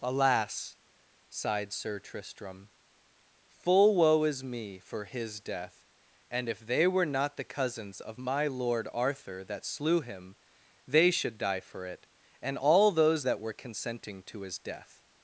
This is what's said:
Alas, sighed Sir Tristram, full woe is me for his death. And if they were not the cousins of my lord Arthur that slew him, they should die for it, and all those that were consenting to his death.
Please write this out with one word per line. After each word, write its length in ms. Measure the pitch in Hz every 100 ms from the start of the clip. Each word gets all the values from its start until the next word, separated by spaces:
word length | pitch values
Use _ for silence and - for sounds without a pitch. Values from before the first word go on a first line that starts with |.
Alas, 760 | 123 135 135 120 107 - - - _ _ _ _ _
sighed 420 | - 123 104 104
Sir 280 | - 113 101
Tristram, 680 | - 107 - - 98 92 98 _ _ _ _ _ _ _
full 500 | _ _ 175 185 208
woe 280 | 196 160 156
is 200 | 156 135
me 360 | 131 120 104 95
for 260 | - 110
his 340 | 101 123 113 104
death. 460 | - 95 92 _ _ _ _ _ _
And 200 | 123 120
if 100 | 107
they 280 | 113 131 175
were 180 | 185
not 320 | 165 135 143 -
the 60 |
cousins 560 | 127 - 127 120 101 95
of 180 | - 113
my 300 | 127 139 151
lord 400 | 127 123 120 107
Arthur 500 | 117 127 135 - 95
that 220 | 95 101 -
slew 340 | - 147 170
him, 360 | 120 95 92 95 _ _ _ _ -
they 220 | 143 175
should 280 | 170 127 110
die 220 | 104 95
for 260 | - 101 92
it, 200 | 87 _ _ _ _
and 160 | 123
all 360 | 139 139 175 214
those 340 | 160 156 160
that 160 | 131 107
were 140 | 110
consenting 720 | - 127 110 123 113 - 98
to 180 | - 107
his 180 | 95 -
death. 460 | 104 85 - - _ _